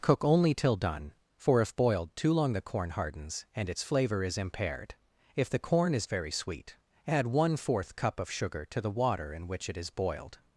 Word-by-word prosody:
Cook 150 -2 +4
only 160 0 +6
till 130 -3 +3
done, 75 -7 -4 0.2
for 130 -5 +5
if 105 - -2
boiled 105 -10 +2
too 155 0 +3
long, 150 -6 +3
the 95 - -2
corn 90 -2 -4
hardens, 80 -2 -5
and 105 -4 -3
its 90 - -3
flavor 130 -9 +1
is 90 -1 -2
impaired. 95 -3 -5 0.4
If - - +1
the - - 0
corn 170 0 +3
is 115 -10 -1
very - - -3
sweet, - - -5 0.3
add 140 -6 +2
one 155 +5 +3
fourth 135 - -2
cup - - -2
of - - -5
sugar 75 - -4
to 125 - -3
the 105 - -2
water 100 -10 0
in 85 +3 -10
which 95 +1 -6
it 100 - -7
is 85 0 -6
boiled. 95 -6 -5
105 Hz, 210 wpm, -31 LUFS, 90-140 Hz, 0.4 s, only